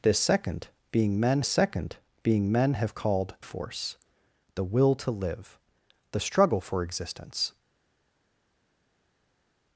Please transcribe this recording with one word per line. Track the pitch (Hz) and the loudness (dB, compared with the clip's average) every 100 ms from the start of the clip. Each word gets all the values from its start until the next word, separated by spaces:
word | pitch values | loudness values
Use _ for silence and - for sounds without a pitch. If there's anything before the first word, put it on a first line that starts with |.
This | 110 104 | 4 2
second | - 196 - 85 - _ _ | 2 0 0 -6 -10 _ _
Being | 117 104 101 | 2 2 2
men | 120 139 - | 2 2 0
second | - 190 95 78 - _ _ | 0 0 0 -6 -10 _ _
Being | 113 110 101 | 2 2 4
men | 117 135 | 2 2
have | 110 110 - | 0 -2 -2
called | 110 95 95 - | 0 0 -2 -8
Force, | - - - - - - _ _ _ _ _ | -14 -10 -10 -10 -12 -12 _ _ _ _ _
the | - | -6
Will | 92 113 135 | -2 4 4
to | 135 - | 4 -2
Live, | 104 92 85 - - _ _ _ _ _ | -4 -4 -6 -12 -20 _ _ _ _ _
the | - | -6
Struggle | - - 190 104 | -2 2 4 2
for | - 92 | -2 -4
Existence. | 87 - - - - - - _ _ _ _ _ _ _ _ _ _ _ _ _ _ _ _ _ _ _ _ _ _ | -4 -6 -10 -12 -12 -6 -6 _ _ _ _ _ _ _ _ _ _ _ _ _ _ _ _ _ _ _ _ _ _